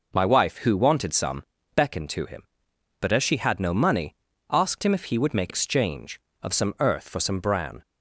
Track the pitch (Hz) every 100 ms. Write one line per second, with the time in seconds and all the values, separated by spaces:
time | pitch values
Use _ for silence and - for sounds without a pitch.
0 | _ - 95 127 87 - 120 95 127 156
1 | 87 - 67 69 - _ _ - 147 -
2 | 76 - 71 - _ _ _ _ _ _
3 | 95 113 - 139 127 104 92 90 180 110
4 | 76 _ _ _ _ 151 185 - 208 196
5 | - 117 151 107 90 - - 139 101 67
6 | 60 - _ _ - - 104 - 135 73
7 | - 92 - 95 104 98 76 - _ _